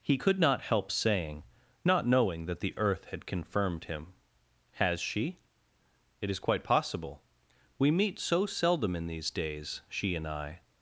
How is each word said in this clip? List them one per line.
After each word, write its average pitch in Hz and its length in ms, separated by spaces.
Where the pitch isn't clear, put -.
He 139 160
could 190 240
not 143 220
help - 300
saying, 80 520
"Not 175 220
knowing 101 400
that 87 140
the 98 180
earth 101 280
had - 200
confirmed 90 600
him." 82 280
"Has 90 280
she? 143 380
It 98 80
is 95 100
quite 104 240
possible. 82 600
We 143 140
meet 190 280
so 185 260
seldom 151 500
in 85 120
these 82 220
days, 76 580
she 92 280
and 80 120
I. 76 340